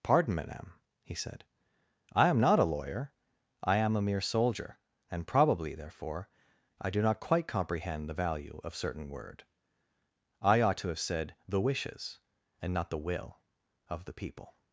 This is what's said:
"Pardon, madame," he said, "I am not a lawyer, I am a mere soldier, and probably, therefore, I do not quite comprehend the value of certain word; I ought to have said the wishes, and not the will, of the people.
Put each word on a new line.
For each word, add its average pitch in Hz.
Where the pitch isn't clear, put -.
"Pardon, 139
madame," -
he -
said, -
"I 131
am 156
not 165
a 120
lawyer, 80
I 95
am 110
a 107
mere 101
soldier, -
and 85
probably, 95
therefore, 78
I 98
do 101
not 107
quite 165
comprehend 82
the 80
value 78
of 82
certain 76
word; 65
I 107
ought 101
to 95
have 82
said 80
the 98
wishes, -
and 92
not 87
the 80
will, 78
of 87
the -
people. -